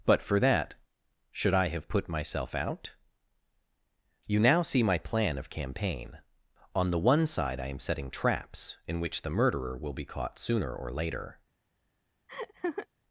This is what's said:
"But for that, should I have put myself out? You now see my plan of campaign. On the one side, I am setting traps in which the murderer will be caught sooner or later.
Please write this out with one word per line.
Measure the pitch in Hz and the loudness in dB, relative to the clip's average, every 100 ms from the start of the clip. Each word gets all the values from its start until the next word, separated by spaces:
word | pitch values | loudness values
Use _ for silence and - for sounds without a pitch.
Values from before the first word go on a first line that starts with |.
"But | - 101 | 6 4
for | - 101 | 4 4
that, | 131 98 - - _ _ _ _ _ | 4 2 0 -10 _ _ _ _ _
should | - 101 | -2 2
I | 95 90 | 4 2
have | 80 - | -2 0
put | 104 - | -2 0
myself | 80 76 73 65 | 0 0 0 -2
out? | 69 85 170 - - _ _ _ _ _ _ _ _ _ _ _ _ - | -4 -4 -6 -12 -18 _ _ _ _ _ _ _ _ _ _ _ _ 0
You | 104 | 4
now | 113 170 | 6 6
see | 165 127 | 4 2
my | 110 87 | 4 2
plan | - 110 101 69 | 0 0 0 -2
of | 67 | -6
campaign. | - 67 67 101 67 58 62 _ _ _ _ _ 95 | -6 -6 -4 -4 -4 -10 -16 _ _ _ _ _ 0
On | 90 | 2
the | 85 | 4
one | 98 151 160 | 4 4 2
side, | - 67 64 | 0 -2 -4
I | 65 | -6
am | 69 | -4
setting | - 76 67 | -2 -2 -4
traps | - 123 104 - - - - - | -2 0 0 -6 -8 -8 -8 -6
in | 85 | -4
which | 82 - | -2 -2
the | 76 | -2
murderer | 90 127 78 64 64 | 0 0 0 -6 -6
will | 73 | -6
be | 69 71 | -6 -8
caught | - 62 - | -6 -6 -4
sooner | - 117 71 | -2 0 -2
or | 53 60 | -4 -6
later. | 67 82 53 50 - _ _ _ _ _ _ _ _ _ 523 466 _ 349 - - _ _ | -4 -4 -4 -10 -16 _ _ _ _ _ _ _ _ _ -12 -12 _ -6 -6 -12 _ _